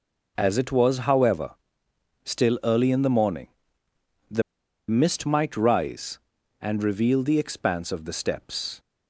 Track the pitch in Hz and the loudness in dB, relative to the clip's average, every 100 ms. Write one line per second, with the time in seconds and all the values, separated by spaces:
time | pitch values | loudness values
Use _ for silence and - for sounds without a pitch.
0 | _ _ _ - 98 107 127 131 123 131 | _ _ _ 0 0 2 0 2 4 2
1 | 120 135 120 85 69 - _ _ _ _ | 2 4 4 2 -6 -12 _ _ _ _
2 | _ _ - - 117 120 113 113 131 131 | _ _ -14 0 2 2 2 2 2 2
3 | 135 120 104 78 62 _ _ _ _ _ | 2 2 2 -2 -12 _ _ _ _ _
4 | _ _ _ - - _ _ _ - 113 | _ _ _ -4 -4 _ _ _ -2 2
5 | 165 - 147 151 151 - 113 104 73 60 | 2 0 -2 -2 -2 0 2 2 -2 -8
6 | - - _ _ _ _ 107 107 104 98 | -14 -16 _ _ _ _ -6 -2 -2 0
7 | 117 135 131 151 147 - 101 87 85 90 | 0 0 0 -2 -2 -4 -2 -2 -6 -8
8 | 80 80 - 78 - - - - _ _ | -8 -6 -4 -6 -10 -12 -12 -14 _ _